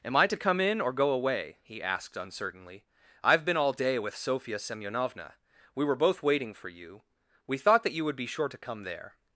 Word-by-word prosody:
"Am 120 Hz, -, -5 dB
I 140 Hz, -, +9 dB
to 210 Hz, -, -2 dB
come 185 Hz, -3 st, +1 dB
in 200 Hz, +3 st, +2 dB
or 125 Hz, -, 0 dB
go 140 Hz, +2 st, +2 dB
away?" 130 Hz, 0 st, -1 dB
he -, -, -13 dB
asked -, -, -3 dB
uncertainly. 95 Hz, +3 st, -9 dB, 0.4 s
"I've 165 Hz, -1 st, +6 dB
been 175 Hz, -2 st, +2 dB
all 140 Hz, -2 st, +3 dB
day 130 Hz, -1 st, 0 dB
with -, -, -6 dB
Sofya 130 Hz, -4 st, -3 dB
Semyonovna. 110 Hz, +4 st, -5 dB, 0.4 s
We 145 Hz, -, 0 dB
were 140 Hz, -2 st, +2 dB
both 185 Hz, +5 st, +2 dB
waiting 145 Hz, -6 st, +1 dB
for 90 Hz, -, -12 dB
you. 85 Hz, 0 st, -18 dB, 0.4 s
We 135 Hz, -, -2 dB
thought 220 Hz, -, +6 dB
that -, -, -1 dB
you 160 Hz, -, -2 dB
would 150 Hz, -1 st, -2 dB
be 125 Hz, -2 st, -5 dB
sure 130 Hz, -, -2 dB
to -, -, -14 dB
come 115 Hz, -4 st, -10 dB
there." 90 Hz, -2 st, -10 dB
130 Hz, 220 wpm, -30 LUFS, 110-150 Hz, 0.4 s, I